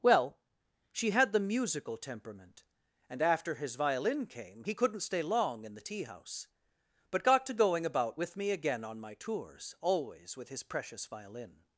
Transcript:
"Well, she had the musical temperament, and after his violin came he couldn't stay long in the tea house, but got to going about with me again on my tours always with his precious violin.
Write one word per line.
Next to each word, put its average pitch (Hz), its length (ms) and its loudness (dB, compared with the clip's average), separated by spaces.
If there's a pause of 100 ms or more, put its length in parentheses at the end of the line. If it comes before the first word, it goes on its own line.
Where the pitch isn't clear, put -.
"Well, 151 360 6 (540)
she 226 200 0
had 226 200 6
the 208 80 4
musical 196 580 -2
temperament, 104 640 -12 (460)
and 127 120 -4
after 165 340 2
his 127 200 -6
violin 147 500 0
came 107 380 -14
he 202 140 -4
couldn't 208 280 0
stay 180 220 -2
long 151 420 0
in 107 100 -12
the 104 60 -12
tea 208 220 -8
house, - 460 -12 (640)
but 185 120 0
got 262 240 6
to 262 80 -6
going 175 320 4
about 127 320 0
with 170 200 -4
me 202 140 -2
again 143 340 0
on 110 140 -8
my 110 160 -10
tours 104 680 -8
always 120 560 -2
with 127 120 -10
his 131 140 -10
precious - 440 -6
violin. 104 580 -14 (140)